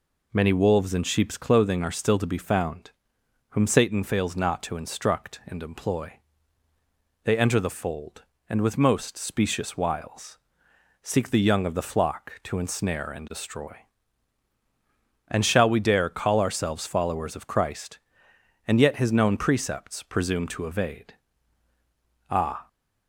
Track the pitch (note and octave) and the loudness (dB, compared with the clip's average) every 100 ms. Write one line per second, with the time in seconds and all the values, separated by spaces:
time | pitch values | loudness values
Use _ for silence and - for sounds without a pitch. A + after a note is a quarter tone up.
0 | _ _ _ G#2 G2+ F#2 G2+ G#2 F#2+ F#2 | _ _ _ 2 2 4 6 4 2 -2
1 | F2 - G2+ - - A#2+ G2+ F2+ E2+ - | 0 0 -2 -4 2 4 4 0 -2 -2
2 | - G#2 F#2 F2+ - G2+ E2+ E2 - _ | 0 0 0 -6 0 0 0 -8 -20 _
3 | _ _ _ _ _ - G#2 - A2+ G#2 | _ _ _ _ _ 0 4 6 6 2
4 | F#2+ G2+ F#2 F2 F2+ E2+ - E2+ E2 - | 0 -2 -2 0 0 -2 -6 -8 -8 -2
5 | A2+ E2 - - - F#2 D#2 E2 - E2+ | 0 0 -6 -20 -12 -10 -10 -8 -6 -6
6 | D#2+ - _ _ _ _ _ _ _ _ | -8 -18 _ _ _ _ _ _ _ _
7 | _ _ - A2+ A#2 A#2+ F2+ - F2+ D2+ | _ _ -2 2 4 2 0 -4 -6 -6
8 | D2 - _ _ _ A2 A2 C3+ C#3 G2 | -12 -20 _ _ _ 0 0 2 2 2
9 | - - - - G#2 - - - F2 D2+ | -4 -12 -8 -2 0 -2 -6 -2 -2 -2
10 | D#2 - - - _ _ _ _ _ _ | -8 -18 -20 -20 _ _ _ _ _ _
11 | - C3+ A#2+ A#2 G#2 G2+ F2+ E2+ - G#2+ | -2 -2 2 2 4 2 0 -4 -2 0
12 | E2 - - - - F#2 F2+ - G2 D#2 | 0 -2 -14 -18 -8 -6 -4 -4 -4 -4
13 | D2 D2 D#2 - - D#2+ D2 - _ _ | -8 -12 -12 -12 -12 -12 -12 -16 _ _
14 | _ _ _ _ _ _ _ _ _ _ | _ _ _ _ _ _ _ _ _ _
15 | _ _ _ G#2+ G#2+ B2 A2+ A2+ G#2+ G2 | _ _ _ 0 4 6 6 4 4 4
16 | E2+ - G#2+ G#2+ F#2+ - E2+ D#2+ - F#2+ | 2 -2 2 2 2 -2 -6 -6 -4 -2
17 | F2 D#2+ D#2 - - - D#2+ C#2+ - - | -2 -4 -6 -10 -4 -2 -2 -6 -16 -20
18 | _ _ _ _ _ _ - A2+ C#3+ C3+ | _ _ _ _ _ _ 0 4 4 2
19 | B2 A2+ G#2+ G2+ - C3+ - C#2+ - - | 0 2 2 2 0 0 -2 -10 -12 -16
20 | - - F2+ F2+ E2+ - E2 F#2 E2+ - | -6 -4 -2 -2 -4 -8 -6 -4 -4 -8
21 | - _ _ _ _ _ _ _ _ _ | -20 _ _ _ _ _ _ _ _ _
22 | _ _ _ F#2+ D#2 - - _ _ _ | _ _ _ -2 0 -6 -14 _ _ _